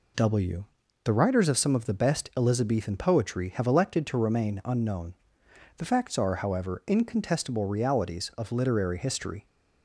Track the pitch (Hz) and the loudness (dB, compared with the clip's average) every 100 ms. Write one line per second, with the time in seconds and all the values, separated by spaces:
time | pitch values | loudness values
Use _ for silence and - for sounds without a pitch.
0 | _ - 110 104 90 87 101 _ _ _ | _ 0 2 2 -2 -4 -10 _ _ _
1 | - 107 196 254 165 135 151 131 110 98 | 0 4 4 4 4 2 2 0 0 0
2 | 123 147 - - 120 123 107 113 104 98 | 2 0 -4 0 2 2 0 0 -2 -2
3 | - 175 101 - 92 - 123 147 196 170 | 2 2 2 -4 -6 -2 2 4 2 -2
4 | 147 123 110 117 107 98 - 123 113 95 | -2 0 2 0 0 -4 -2 -2 0 -2
5 | 85 - _ _ _ - - - 165 247 | -6 -12 _ _ _ -20 -20 -12 -2 -2
6 | 247 - 98 92 104 92 92 90 - 214 | 0 -2 0 0 -2 -2 -4 -8 0 0
7 | 233 220 - 165 - 113 98 104 123 135 | 0 -4 -2 -4 -2 -4 -2 0 0 0
8 | 85 85 - - 113 120 127 110 92 87 | -2 -6 -10 -10 -6 -2 2 2 0 -2
9 | 135 - - - _ _ _ _ | -4 -4 -8 -10 _ _ _ _